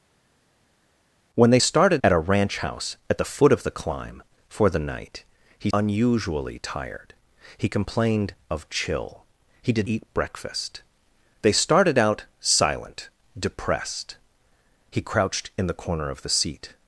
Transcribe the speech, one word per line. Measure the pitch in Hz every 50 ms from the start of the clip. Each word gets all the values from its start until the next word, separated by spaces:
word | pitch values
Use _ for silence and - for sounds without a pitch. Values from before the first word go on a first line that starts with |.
| _ _ _ _ _ _ _ _ _ _ _ _ _ _ _ _ _ _ _ _ _ _ _ _ _ _ _
When | - 117 117
they | 123 127
started | - - - 151 180 202 180 139
at | - 98 90
a | 85
ranch | 80 87 98 101 101 98 - -
house | - 73 58 60 - - - _ _ _
at | - -
the | 95
foot | - - - 147 139
of | 123 -
the | - -
climb, | - - - 80 71 67 58 58 62 67 - _ _ _ _ _
for | - - 107 98
the | - 80
night, | 76 71 65 58 53 - - - - _ _ _ _ _ _ _
he | - 104 101
unusually | 104 104 104 101 104 120 123 120 113 98 98 78 73 65 62 58 58
tired. | - - - 76 65 58 50 - - _ - _ _ _ _ _ - - -
He | - -
complained | 101 - 110 98 - - 117 113 113 110 107 104 92 - _ _ _
of | 82 80 - _
chill. | - - - - 80 65 55 - - - _ _ _ _ _ _ _ _
He | _ - 110
did | 110 98
eat | - 110 110 - _ _
breakfast. | - 73 - - - - - - - - - - - _ _ _ _ _ _ _ _ _ _ _ _
They | - 107 101
started | - - - - 180 196 180 131
out | 131 110 107 107 - - _ _ _
silent, | - - - - 90 76 67 60 57 - - - - - _ _ _ _ _ 95
depressed. | 92 98 - - - - 80 60 - - - - - - - _ _ _ _ _ _ _ _ _ _ _ _ _ _ _
He | - 120
crouched | - - - 113 95 95 - - - - _
in | - 95
the | 87 85 -
corner | - - 85 80 76 71
of | 67 - -
the | 78
seat. | - - - 85 69 - - - - _ _